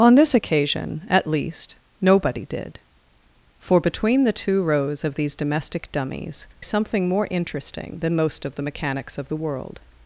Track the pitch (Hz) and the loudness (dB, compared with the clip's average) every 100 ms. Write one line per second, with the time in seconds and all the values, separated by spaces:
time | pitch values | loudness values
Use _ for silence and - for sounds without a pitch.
0 | 233 254 302 240 - 151 143 - - 156 | 10 8 8 4 2 0 2 -2 -4 -8
1 | 190 185 - 151 139 - - - _ _ | 0 0 2 -2 -2 -8 -12 -14 _ _
2 | 185 196 143 120 - 123 - - _ _ | 4 4 2 -4 -6 -8 -8 -14 _ _
3 | _ _ _ _ _ _ - 180 180 - | _ _ _ _ _ _ 2 2 2 0
4 | 214 254 247 - - 196 170 147 139 147 | 2 4 2 0 0 0 2 0 0 -2
5 | 156 139 147 - 147 151 - 170 - 147 | -4 -2 -4 -2 -2 -2 -4 -8 -6 -6
6 | 131 - - 143 - - - 214 214 208 | -6 -8 -8 -10 -12 -14 -4 -2 0 0
7 | 180 190 214 180 170 143 - - - 165 | 2 0 0 -2 -4 -6 -8 -8 -10 -4
8 | 165 165 160 - 143 143 143 - 151 135 | 0 2 0 -2 -8 -6 -6 -4 -4 -4
9 | - - 131 156 160 135 - - - - | -6 -10 -6 -4 -4 -6 -8 -14 -20 -20